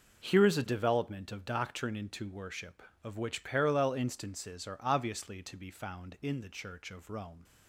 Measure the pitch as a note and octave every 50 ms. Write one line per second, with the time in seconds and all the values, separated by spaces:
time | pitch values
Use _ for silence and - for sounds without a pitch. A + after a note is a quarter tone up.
0 | _ - - - - - - G3 G3+ G3+ E3+ D3+ B2 A2 B2 G#2+ G#2+ A#2 A#2 A#2+
1 | A2+ - G#2 G2 F#2+ - G#2+ G2+ F#2+ - A#2+ A#2 A#2+ - - - - A#2 G#2+ G#2+
2 | G#2 G2+ - - G#2+ G2 F#2 G2 F#2+ F#2 - - - F2 - - - - _ _
3 | - A2+ G2+ G#2+ A#2 A2+ - - - - - C3+ D3 D3+ D3 C#3+ C#3 C3+ B2+ C3
4 | B2 B2 - - - G2+ F#2+ - - G2 F2+ F2 - G#2 F#2+ - - B2+ C#3 C#3
5 | A#2+ A2+ G#2 - - - G2 F#2+ F2+ - - F#2+ F#2+ F#2 - - - F#2+ F2+ F2+
6 | F2+ F2+ F2 - - C#3+ C#3+ C3 G#2+ F#2 - - - G2+ F2+ F2 - - F#2+ F2+
7 | E2 - G#2+ A2 F#2+ E2+ E2+ E2+ F2 - - - -